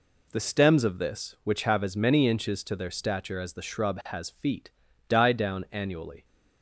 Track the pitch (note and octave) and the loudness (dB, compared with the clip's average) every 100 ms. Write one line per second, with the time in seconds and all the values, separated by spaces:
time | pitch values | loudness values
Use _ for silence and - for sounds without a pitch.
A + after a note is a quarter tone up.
0 | _ _ _ - - - D3 D#3 A2+ F2+ | _ _ _ -6 -2 4 6 6 4 -2
1 | E2+ - - - G#2 G#2 A#2 G#2+ G2+ G2 | -6 -6 -14 -8 -2 0 2 0 0 0
2 | A#2 D3 B2+ A2 - G2+ - F#2 F2+ - | 2 4 4 2 -2 -6 -6 -8 -6 -6
3 | A2 F#2+ - F#2+ F2+ - - - G#2 F#2+ | -4 -4 -6 -8 -8 -10 -10 -4 -2 -2
4 | - F2+ E2+ _ C#3+ G#2+ - _ _ _ | -8 -10 -10 _ -4 -4 -10 _ _ _
5 | _ A2+ A#2+ A#2+ G2+ F#2+ F2+ G#2 G2 E2+ | _ 6 6 4 -2 -4 -6 -6 -6 -6
6 | D#2+ C#2+ _ _ _ _ | -10 -14 _ _ _ _